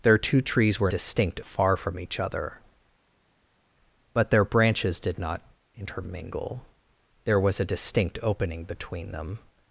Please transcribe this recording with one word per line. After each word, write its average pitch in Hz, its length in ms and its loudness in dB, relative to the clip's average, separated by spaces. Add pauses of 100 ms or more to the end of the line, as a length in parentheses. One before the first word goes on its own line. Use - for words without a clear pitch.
Their 110 140 6
two 131 240 2
trees 107 380 2
were 95 120 2
distinct 90 580 0
far 95 320 2
from 90 220 -8
each 90 200 -8
other, - 420 -6 (1500)
but 113 160 2
their 104 160 6
branches 113 540 2
did 92 200 -4
not 85 220 -6 (360)
intermingle. 90 880 -8 (600)
There 107 140 4
was 98 200 2
a 98 60 2
distinct - 560 0
opening 85 440 -2
between 87 460 -10
them. 82 280 -8 (320)